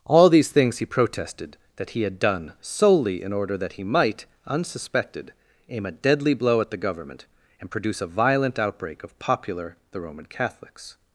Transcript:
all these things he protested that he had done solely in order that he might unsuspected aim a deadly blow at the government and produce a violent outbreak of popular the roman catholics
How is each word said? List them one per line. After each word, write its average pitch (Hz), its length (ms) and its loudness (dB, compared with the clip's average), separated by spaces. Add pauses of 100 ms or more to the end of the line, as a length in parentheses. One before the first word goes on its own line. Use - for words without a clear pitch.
all 165 240 8
these 156 200 6
things 127 300 2
he 117 60 -2
protested - 720 -4 (180)
that - 160 -10
he 120 100 -4
had 95 200 -4
done 92 400 -2
solely 135 640 2
in 98 120 -6
order 101 240 -2
that 92 160 -6
he 98 100 -10
might 117 420 0 (220)
unsuspected - 840 -6 (340)
aim 110 180 -8
a 90 60 -6
deadly 143 420 0
blow 117 280 2
at 107 100 -2
the 107 80 -8
government 82 480 -8 (340)
and 98 120 -14
produce 104 320 -4
a 92 60 -4
violent 123 520 2
outbreak 92 440 -6
of - 160 -18
popular 87 580 -4 (140)
the 95 100 -8
roman 78 240 -12
catholics - 720 -10 (160)